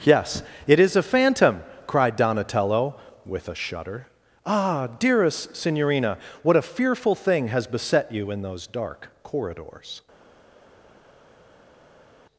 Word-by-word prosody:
"Yes; - - +4 0.2
it 150 +3 +7
is 190 +2 +6
a 190 - +5
phantom!" 260 0 +4 0.2
cried 130 -6 +2
Donatello, 110 +2 0 0.3
with - - -9
a - - -9
shudder. 95 +9 -8 0.4
"Ah, 190 -10 0
dearest 225 - +1
signorina, 145 - 0 0.2
what 170 +3 +4
a 165 - +6
fearful 250 -4 0
thing 175 -11 0
has 125 +1 -2
beset 130 +4 0
you 105 -2 -6
in 100 -1 -7
those 95 -3 -10
dark - - -9
corridors!" - - -9
140 Hz, 115 wpm, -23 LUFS, -, 0.4 s, it